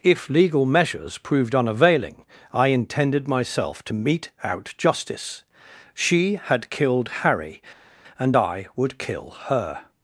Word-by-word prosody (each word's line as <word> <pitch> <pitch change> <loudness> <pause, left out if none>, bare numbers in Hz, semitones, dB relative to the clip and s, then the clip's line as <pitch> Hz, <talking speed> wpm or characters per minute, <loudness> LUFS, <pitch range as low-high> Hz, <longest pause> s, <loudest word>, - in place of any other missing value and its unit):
If 180 -5 +3
legal 160 -3 +4
measures 165 +6 +1
proved 135 -5 0
unavailing 130 +6 +3 0.3
I 125 +3 +3
intended 135 +2 0
myself 130 -3 -2
to - - -8
mete 145 +10 -2
out - - -6
justice. - - -2 0.5
She 180 +4 +2
had 125 - -2
killed 125 -5 0
Harry, 80 0 0 0.6
and 130 +1 +2
I 95 -6 +1
would 130 +1 -3
kill - - -7 0.2
her. - - -3
135 Hz, 125 wpm, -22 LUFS, 125-155 Hz, 0.6 s, legal